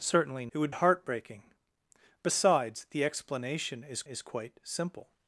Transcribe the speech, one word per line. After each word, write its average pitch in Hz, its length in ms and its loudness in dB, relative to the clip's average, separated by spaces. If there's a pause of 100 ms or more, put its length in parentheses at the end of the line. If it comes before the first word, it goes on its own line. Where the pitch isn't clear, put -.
Certainly. 135 500 2
It 156 60 -6
would 147 140 0
heartbreaking. 139 720 2 (800)
Besides, 147 680 4
the 143 120 0
explanation 135 800 -4
is 135 200 -8
is 127 200 -12
quite 117 400 -8
simple. - 460 -8 (200)